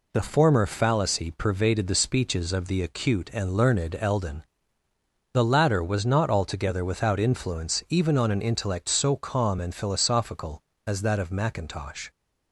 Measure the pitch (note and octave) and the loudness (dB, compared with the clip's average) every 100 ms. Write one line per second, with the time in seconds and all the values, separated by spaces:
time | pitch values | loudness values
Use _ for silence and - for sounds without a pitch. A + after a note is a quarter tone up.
0 | _ - - - D#3+ C3+ G2 - A2+ A2+ | _ -4 0 4 6 6 2 0 2 2
1 | F#2 - E2 - A2 F#2+ A2 G#2+ F#2+ F#2 | 0 -2 -6 -2 -2 2 2 2 0 0
2 | - C3 B2 F#2 E2+ F#2 F2+ F#2+ F2 - | 0 0 0 -2 -2 -4 -2 -2 -2 -2
3 | - G#2+ - A2+ F#2+ F#2+ B2+ G#2+ E2 - | 0 0 -2 -4 -2 2 4 2 0 -2
4 | G#2 G#2 E2+ D2+ - _ _ _ _ _ | 0 0 -2 -10 -14 _ _ _ _ _
5 | _ _ _ B2+ A#2 C#3 D#3+ G2 E2+ G2+ | _ _ _ 0 4 4 4 2 0 0
6 | A2+ C#3 E3 G2+ F#2 G2 F#2+ F2+ F2+ F2 | 2 2 4 2 0 -2 -2 -2 -4 0
7 | A2 G2 A2+ B2+ F#2 E2 E2 - - E3 | 0 2 2 0 -2 -6 -4 -6 0 0
8 | D#3+ C#3+ A#2 G2+ G#2+ A#2 G#2 F2 - - | 2 2 2 0 0 -2 -2 -4 -2 0
9 | C#3 C#3+ - C3 A2+ F2+ F2 - G#2 F#2+ | 0 0 -2 0 0 0 -4 -4 -4 0
10 | - A#2+ - - F2+ E2 _ _ - G2+ | 2 0 -2 -10 -10 -12 _ _ -6 -2
11 | G#2+ G#2 E2+ F#2+ A2+ - D#2 - C#2+ - | 0 0 -2 -2 -4 -6 -10 -10 -10 -12
12 | - _ _ _ _ | -14 _ _ _ _